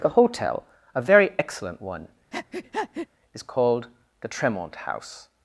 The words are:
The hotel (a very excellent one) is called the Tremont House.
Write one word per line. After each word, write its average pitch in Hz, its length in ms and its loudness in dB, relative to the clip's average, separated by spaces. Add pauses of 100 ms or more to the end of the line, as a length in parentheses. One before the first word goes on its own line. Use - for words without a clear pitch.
The - 160 4
hotel 233 480 2 (300)
(a 127 80 0
very 190 340 6
excellent - 460 -6
one) 90 240 -10 (1300)
is 117 80 -12
called 120 460 0 (320)
the 110 80 -12
Tremont 101 500 -4
House. - 540 -12 (140)